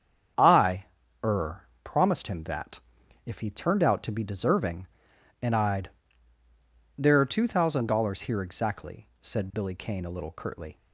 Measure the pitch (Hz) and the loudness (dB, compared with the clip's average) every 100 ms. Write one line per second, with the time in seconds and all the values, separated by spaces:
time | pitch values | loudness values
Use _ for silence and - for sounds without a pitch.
0 | _ _ _ - 147 170 95 95 - _ | _ _ _ 6 8 8 6 0 -10 _
1 | _ _ 113 101 78 82 _ _ - 147 | _ _ 0 0 -2 -6 _ _ -4 2
2 | 196 175 - 87 80 76 - - _ _ | 2 0 -4 -6 -6 -6 -8 -16 _ _
3 | _ _ - - 110 - 165 202 151 101 | _ _ -12 -6 -8 -4 -2 2 2 2
4 | - 107 101 95 123 190 104 85 90 _ | -2 -6 -6 -2 0 2 0 -6 -12 _
5 | _ _ _ _ 120 113 104 98 92 _ | _ _ _ _ -2 2 2 -2 -6 _
6 | _ _ _ _ _ _ _ _ _ - | _ _ _ _ _ _ _ _ _ 0
7 | 143 147 135 - 233 190 165 143 113 110 | 4 4 4 0 0 0 0 0 0 2
8 | 110 98 - 107 92 - 110 - - 87 | 0 -2 -4 -4 -4 -4 -4 -4 -12 -16
9 | - _ - 113 95 110 98 90 - 98 | -20 _ -6 -6 -4 -4 -6 -6 -6 -6
10 | 87 87 78 - 95 - 80 - _ | -6 -8 -8 -8 -10 -10 -14 -16 _